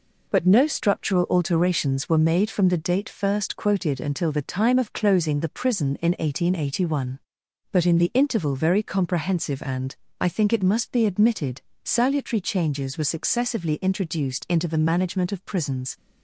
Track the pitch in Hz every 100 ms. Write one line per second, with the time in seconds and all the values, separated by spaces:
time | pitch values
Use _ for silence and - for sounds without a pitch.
0 | _ _ _ 190 175 208 294 - 208 196
1 | - 185 175 180 170 165 180 175 139 135
2 | - 160 160 170 214 - 190 170 170 180
3 | 202 - 196 208 - - 208 202 156 135
4 | 147 143 165 147 - 185 226 254 233 -
5 | 208 185 160 147 156 - 254 226 135 143
6 | 170 185 160 - 170 180 143 - 175 151
7 | 127 135 _ _ _ _ _ 185 170 170
8 | 170 262 277 214 156 135 160 196 - 196
9 | 175 170 156 180 - 139 135 131 131 -
10 | - _ 180 - 208 226 185 226 - 240
11 | 214 185 226 226 135 131 _ - - -
12 | 254 277 - 214 - 190 160 139 135 147
13 | 151 160 - 240 240 208 165 151 190 190
14 | 175 160 135 131 - 170 165 156 156 175
15 | 180 185 180 190 - 185 151 131 127 -
16 | _ _